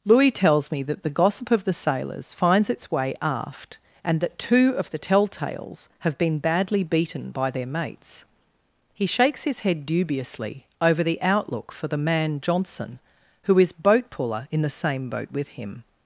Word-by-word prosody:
Louis 250 +6 +7
tells 150 - +3
me 150 -3 -2
that 150 +2 -6
the 155 - -2
gossip 200 - +1
of 225 -4 +4
the 190 - 0
sailors 155 -5 -2
finds 195 +5 +4
its - - -6
way 130 0 -1
aft, - - -5 0.3
and 165 -2 +1
that 175 - -4
two 255 +2 +5
of - - -3
the 155 - -6
telltales 195 +5 -1
have 165 -6 -2
been 160 -3 0
badly 185 +6 +1
beaten 160 - -2
by 130 - -2
their 125 -1 -5
mates. 165 +5 -7 0.7
He 200 - -1
shakes 245 - +3
his 280 -6 -1
head 175 -8 -1
dubiously 135 - -3 0.2
over 165 0 +4
the 165 0 -1
outlook 195 +3 0
for 155 - -7
the 150 - -3
man 155 -1 0
Johnson, 175 +5 -2 0.4
who 195 -2 +5
is 180 -2 +6
boat 210 +9 +3
puller 120 - -5
in 155 -1 0
the 150 - 0
same 135 -3 -1
boat - - -7
with 140 0 -5
him. 105 +3 -12
165 Hz, 180 wpm, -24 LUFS, 145-195 Hz, 0.7 s, Louis